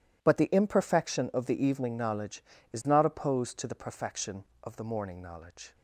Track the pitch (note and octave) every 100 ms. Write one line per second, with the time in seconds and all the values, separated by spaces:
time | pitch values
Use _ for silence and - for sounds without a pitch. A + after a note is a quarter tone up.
0 | _ _ - D3+ D3+ F#3+ G#3 G3+ - E3+
1 | - - B2+ B2+ B2+ C3 C#3 C#3 B2 A#2
2 | A2+ G#2+ G#2 - _ - _ A2+ C#3 D3
3 | D#3 - D3 C3 B2 - A#2+ A#2 A#2 -
4 | A2 - - G2 - _ A#2 A2 A2 A2
5 | G2+ F2+ F2+ E2+ E2 - - _